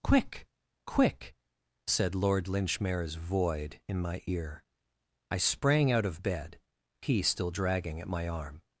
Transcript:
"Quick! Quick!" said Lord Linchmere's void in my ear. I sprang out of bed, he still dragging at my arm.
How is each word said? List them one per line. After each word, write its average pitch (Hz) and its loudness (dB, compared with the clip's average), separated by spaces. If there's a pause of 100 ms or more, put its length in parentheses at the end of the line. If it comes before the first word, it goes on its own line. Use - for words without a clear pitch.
"Quick! - 2 (380)
Quick!" - 0 (520)
said 92 0
Lord 98 2
Linchmere's 92 -2
void 82 -2
in 95 -2
my 87 -4
ear. 82 -4 (680)
I 101 0
sprang 143 2
out 117 2
of 90 -4
bed, 80 -4 (420)
he 117 2
still 87 -2
dragging 90 -2
at - -8
my 85 -2
arm. 78 -6 (200)